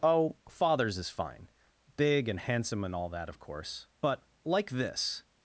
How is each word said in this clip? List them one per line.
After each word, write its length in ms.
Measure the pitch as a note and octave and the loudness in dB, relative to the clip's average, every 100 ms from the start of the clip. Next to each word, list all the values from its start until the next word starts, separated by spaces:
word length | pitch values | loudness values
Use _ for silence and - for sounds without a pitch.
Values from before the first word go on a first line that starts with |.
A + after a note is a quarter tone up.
Oh, 320 | D#3 E3 D#3+ - - | 6 4 2 -2 -18
Father's 480 | - E3+ D3 A2+ F#2 | 0 2 4 2 0
is 120 | F2+ | -6
fine 400 | - D#2 A#1 - _ _ _ _ - | -4 -6 -6 -20 _ _ _ _ 0
big 300 | D3 C#3+ A#2 | 4 4 2
and 120 | F#2+ | -2
handsome, 440 | - A#2+ A2+ G#2+ | 0 0 0 -2
and 120 | F#2+ | -2
all 140 | F2+ F2 | -4 -4
that, 200 | E2+ D#2+ | -4 -8
of 100 | - | -10
course; 480 | - D2 E2+ - - _ | -10 -10 -10 -12 -16 _
but 240 | D3 B2+ _ _ | -2 -2 _ _
like 260 | D#3 F#3 G#3 | 0 0 0
this. 520 | B2+ A2 - - - _ _ | -2 -2 -2 -6 -6 _ _